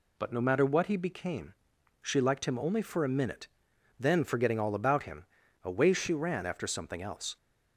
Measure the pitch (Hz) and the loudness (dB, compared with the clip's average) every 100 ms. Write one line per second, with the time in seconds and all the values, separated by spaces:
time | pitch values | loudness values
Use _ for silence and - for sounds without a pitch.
0 | _ _ 104 120 127 131 139 151 180 202 | _ _ -4 0 2 4 4 4 2 -2
1 | 180 - 180 139 76 _ _ _ _ _ | -2 -6 -6 -6 -8 _ _ _ _ _
2 | - 143 127 139 - 123 147 220 202 180 | 0 2 2 0 -2 -2 -2 -2 -2 -2
3 | 139 135 120 - - _ _ _ _ _ | 0 0 0 -4 -16 _ _ _ _ _
4 | 131 175 135 123 120 113 107 104 123 143 | 2 2 2 2 2 2 0 0 2 0
5 | - 78 - _ _ _ 92 90 165 185 | -2 -14 -16 _ _ _ -8 2 4 4
6 | - 156 165 131 90 - 101 - 80 87 | 0 -2 -2 -2 -4 -4 -4 -6 -6 -8
7 | 98 87 - - _ _ _ | -8 -8 -10 -12 _ _ _